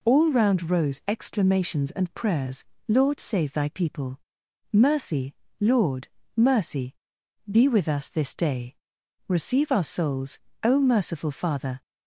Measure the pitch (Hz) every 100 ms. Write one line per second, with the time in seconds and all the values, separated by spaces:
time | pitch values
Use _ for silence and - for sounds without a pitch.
0 | - 277 330 254 208 185 165 175 147 131
1 | - 226 - - 190 190 180 147 139 -
2 | 185 - 220 160 131 131 - - - 226
3 | 277 294 - 196 151 151 147 - 170 -
4 | 131 135 _ _ _ _ _ 202 269 302
5 | - 143 131 _ _ _ 208 254 165 131
6 | - - _ - 247 254 - 139 127 _
7 | _ _ _ _ - 208 269 233 156 143
8 | - 156 147 - 160 127 123 _ _ _
9 | _ _ - 175 - 262 294 226 165 -
10 | 156 135 135 - - _ 240 277 269 233
11 | - 165 156 - 170 143 135 131 _ _